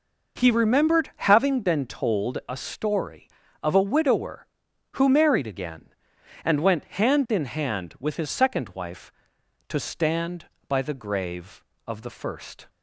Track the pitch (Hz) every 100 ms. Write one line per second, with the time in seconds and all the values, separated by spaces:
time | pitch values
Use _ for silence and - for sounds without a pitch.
0 | _ _ _ - 247 226 220 262 302 330
1 | 294 _ - 214 277 269 185 156 131 -
2 | 123 104 107 131 - 123 - - 214 208
3 | 92 80 _ _ _ _ 151 185 196 277
4 | 294 190 90 - - _ _ _ _ -
5 | 269 269 302 226 113 92 85 80 - _
6 | _ _ - - - 147 175 170 - -
7 | 226 285 254 202 131 143 139 101 90 -
8 | 147 - 151 - 262 165 123 95 87 90
9 | - _ _ _ _ _ _ 147 - -
10 | 160 165 170 175 - _ _ 135 135 135
11 | 104 101 90 87 90 - _ _ - 110
12 | 113 - - 85 - - - _